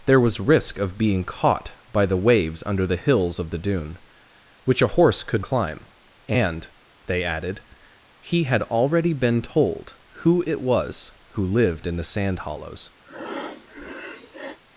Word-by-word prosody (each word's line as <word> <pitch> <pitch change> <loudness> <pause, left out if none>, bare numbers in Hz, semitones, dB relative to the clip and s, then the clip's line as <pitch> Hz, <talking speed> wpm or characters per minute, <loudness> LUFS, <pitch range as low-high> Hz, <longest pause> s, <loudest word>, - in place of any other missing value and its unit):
There 135 -1 +7
was 115 -6 +2
risk - - +3
of 100 -1 -3
being 105 -4 +1
caught - - -1 0.2
by 100 -1 +3
the 95 -1 0
waves 90 -6 +3
under 95 -2 -1
the 90 0 0
hills 95 -7 +2
of 85 -2 -6
the 85 - -5
dune, 90 -3 -4 0.7
which - - +3
a - - +3
horse - - +5
could - - -3
climb, - - -3 0.4
and, 80 -1 0 0.4
they 90 -1 -1
added, 90 +3 -4 0.6
he 170 -1 0
had 120 -7 +1
already 160 +9 +2
been 120 -5 +1
told - - -1 0.3
who 170 +1 +4
it 155 - -3
was 125 -2 0 0.2
who 100 - -3
lived 90 -5 +1
in 85 0 -4
the 85 - -5
sand 95 0 0
hollows. - - -8
100 Hz, 150 wpm, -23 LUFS, 90-120 Hz, 0.7 s, There